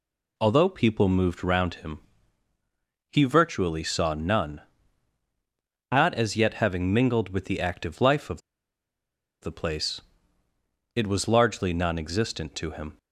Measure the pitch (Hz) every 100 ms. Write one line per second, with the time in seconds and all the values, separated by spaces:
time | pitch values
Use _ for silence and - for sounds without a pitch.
0 | _ _ _ _ 107 127 185 - 113 110
1 | 98 92 92 - 90 90 90 - 82 78
2 | _ _ _ _ _ _ _ _ _ _
3 | _ 147 135 151 165 - 90 80 80 -
4 | 82 78 82 107 78 73 _ _ _ _
5 | _ _ _ _ _ _ _ _ _ 131
6 | 170 - 113 104 110 - 107 90 90 107
7 | 127 117 107 92 - 95 87 - 87 -
8 | 127 147 - - _ _ _ _ _ _
9 | _ _ _ _ 85 - 82 78 - -
10 | _ _ _ _ _ _ _ _ _ -
11 | 101 98 - 113 120 - 95 85 87 82
12 | 78 92 117 - 78 - 82 76 78 -
13 | _